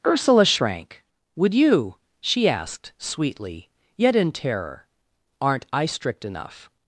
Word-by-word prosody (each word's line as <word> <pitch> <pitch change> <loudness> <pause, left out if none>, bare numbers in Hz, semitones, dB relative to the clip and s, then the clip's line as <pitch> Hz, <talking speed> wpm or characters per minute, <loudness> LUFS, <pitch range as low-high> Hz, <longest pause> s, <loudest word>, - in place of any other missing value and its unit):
Ursula 260 -9 +5
shrank. 95 - 0 0.3
"Would 195 +5 +1
you?" 235 - +3 0.2
she - - +2
asked, - - -4
sweetly, 105 - -7 0.3
yet 250 +3 +3
in 180 -8 +2
terror. 100 - -7 0.5
"Aren't 135 -2 -1
I 145 +3 0
strict 145 - -6
enough?" 100 -3 -13
140 Hz, 120 wpm, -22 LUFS, -, 0.5 s, Ursula